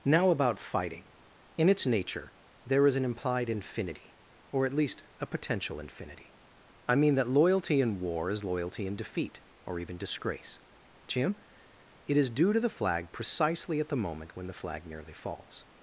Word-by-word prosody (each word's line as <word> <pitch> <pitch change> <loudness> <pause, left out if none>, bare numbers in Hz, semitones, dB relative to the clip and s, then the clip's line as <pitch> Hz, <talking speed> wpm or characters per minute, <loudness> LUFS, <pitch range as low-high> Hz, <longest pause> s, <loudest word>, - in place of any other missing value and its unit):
Now 165 +6 +6
about 130 - +3
fighting, 90 -5 -4 0.5
in 165 +3 +6
its 195 -4 +4
nature, 110 -8 -1 0.3
there 135 +2 +6
is 140 - +4
an 135 -1 +1
implied 125 0 -1
infinity, 100 -5 -6 0.4
or 135 -1 +2
at 130 - -2
least 150 -2 0 0.2
a - - -4
potential - - -3
infinity. - - -14 0.5
I 125 - +5
mean 150 +2 +6
that 130 -2 +2
loyalty 155 +1 +5
in 110 -7 0
war 85 0 -2
is 105 0 -3
loyalty 90 +1 -3
in 100 - -4
defeat - - -5 0.2
or 90 -1 -5
even 85 +1 -8
disgrace; - - -4 0.5
jim - - +1 0.7
it 145 - +2
is 135 -4 +4
due 165 - +4
to 225 - +3
the 240 - +2
flag 85 - -2
precisely 155 - +2
at 155 - -3
the 145 - -1
moment 80 -7 -5
when 90 0 -8
the 95 - -8
flag 80 -1 -8
nearly 80 -1 -12
falls. - - -10
120 Hz, 175 wpm, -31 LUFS, 90-145 Hz, 0.7 s, Now